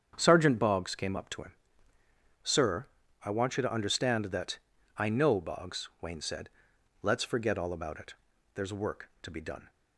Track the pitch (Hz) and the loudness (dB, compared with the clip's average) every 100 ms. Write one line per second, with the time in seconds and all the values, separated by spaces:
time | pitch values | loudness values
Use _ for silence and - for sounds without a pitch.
0 | _ - - 170 151 113 113 95 90 - | _ 2 6 8 8 4 4 2 -2 -6
1 | 98 98 - - 85 _ _ _ - _ | -4 -4 -6 -12 -12 _ _ _ -20 _
2 | _ _ _ _ - - 120 90 139 _ | _ _ _ _ 0 2 4 0 -6 _
3 | _ _ 104 107 127 - 117 110 101 - | _ _ -4 0 0 0 -2 -2 -2 0
4 | 127 113 98 92 85 - _ _ _ - | 0 0 -2 -4 -6 -10 _ _ _ -4
5 | 107 113 151 101 85 78 90 - - _ | 0 4 4 4 0 -10 -10 -12 -14 _
6 | 85 82 - 78 - _ _ _ _ _ | -10 -8 -8 -8 -10 _ _ _ _ _
7 | 101 117 - 127 110 98 87 87 80 76 | 0 0 0 0 0 0 -2 -4 -6 -8
8 | - - _ _ _ - 98 101 101 - | -14 -20 _ _ _ -8 -6 -4 -6 -6
9 | - _ - 78 78 73 - _ _ | -16 _ -12 -10 -10 -10 -14 _ _